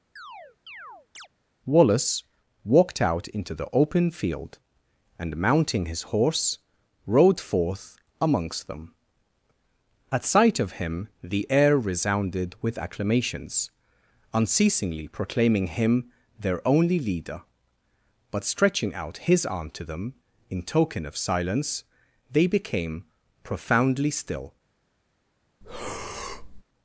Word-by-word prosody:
Wallace - - +5 0.4
walked - - +5
out 85 +1 0
into 95 -6 -7
the 80 - -7
open 170 +4 +3
field, 90 - -6 0.6
and 80 -2 -7
mounting 125 - +2
his 80 0 -5
horse, - - +1 0.5
rode 165 - +6
forth 90 +3 -3 0.2
amongst 85 -1 0
them. 80 +3 -13 1.2
At - - -1
sight 210 - +5
of 100 -7 -2
him 85 +3 -6
the 100 +3 -3
air 145 +1 +6
resounded 95 -3 -2
with 115 +1 -3
acclamations, 115 +4 -2 0.6
unceasingly 110 - +2
proclaiming 110 -5 +1
him 115 +7 +1 0.3
their 95 -5 -3
only 170 +7 +4
leader, 95 - -5 0.9
but, 100 -1 -4
stretching 200 -1 +2
out - - -9
his 175 0 +3
arm 80 -4 -6
to 85 - -10
them, 90 - -8 0.4
in 95 -1 -5
token 155 - 0
of 70 - -9
silence, 95 +10 -1 0.5
they 155 +4 +5
became 90 - -2 0.4
profoundly 130 +5 +1
still. 75 - -6
100 Hz, 100 wpm, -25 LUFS, 85-145 Hz, 1.2 s, rode